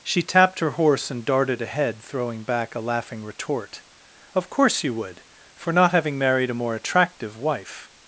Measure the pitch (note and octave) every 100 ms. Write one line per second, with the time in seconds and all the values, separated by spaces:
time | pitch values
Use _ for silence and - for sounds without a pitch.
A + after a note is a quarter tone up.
0 | - F3+ - F#3 F#3 - D#3 C3 D#3 C3+
1 | - B2+ A2+ C3+ C3+ A#2+ A2+ B2+ C3+ G#2+
2 | - C3+ A#2+ A2+ A2 A#2+ A2+ A#2 A2+ A#2+
3 | - A2+ G#2+ - - C3+ G2+ - - -
4 | - - - F#3 F3+ - C4 - C#3+ A2+
5 | G2 F2+ - - - - - E3+ F3+ F3
6 | D3+ C#3 C3+ C3 B2+ A#2+ A#2+ A2+ - F3+
7 | F3+ - G#2+ A2 D3 B2 F#2+ - - _